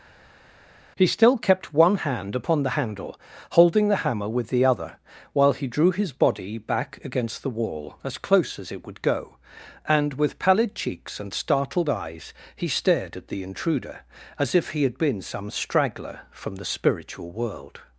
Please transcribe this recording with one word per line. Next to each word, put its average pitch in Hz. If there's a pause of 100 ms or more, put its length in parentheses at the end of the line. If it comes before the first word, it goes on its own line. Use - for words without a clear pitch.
(960)
He 185
still 240
kept -
one 170
hand 107
upon 147
the 123
handle, 104 (340)
holding 175
the 202
hammer 107
with 117
the 127
other, 120 (340)
while 139
he 139
drew 156
his 185
body 110
back 120
against 123
the -
wall 90
as 131
close -
as 95
it 92
would 101
go, - (480)
and, 147
with 143
pallid 196
cheeks -
and 101
startled 147
eyes, 82 (240)
he 175
stared 127
at 92
the 98
intruder 95 (360)
as 139
if 175
he 151
had 120
been 127
some 104
straggler - (100)
from 98
the 95
spiritual 87
world. 87 (180)